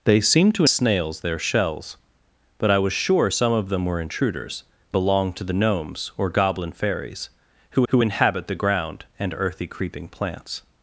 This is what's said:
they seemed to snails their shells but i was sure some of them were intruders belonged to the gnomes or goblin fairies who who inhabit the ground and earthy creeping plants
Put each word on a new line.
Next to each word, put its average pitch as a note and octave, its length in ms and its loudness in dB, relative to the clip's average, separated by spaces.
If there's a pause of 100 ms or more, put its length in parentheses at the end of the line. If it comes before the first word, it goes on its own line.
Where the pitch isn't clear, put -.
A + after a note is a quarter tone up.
they G#2+ 140 6
seemed F#3 360 4
to E3+ 120 2
snails F#2+ 540 0
their E2 180 -4
shells - 580 -2 (600)
but G#2 120 2
i G2 80 6
was F#2+ 140 2
sure D3+ 380 2
some A#2 240 0
of G#2 160 0
them F#2 160 0
were F2 160 0
intruders D#2+ 640 -4 (260)
belonged F#2+ 460 2
to G2+ 60 -8
the F2+ 100 -2
gnomes F2+ 640 -2
or F#2+ 140 0
goblin F2+ 420 0
fairies F2 580 -6 (420)
who B2+ 160 4
who B2 140 4
inhabit G2+ 460 2
the G2+ 80 -2
ground F2 500 -2 (140)
and F#2 160 -2
earthy F2+ 320 -4
creeping E2+ 420 -8
plants - 540 -8 (200)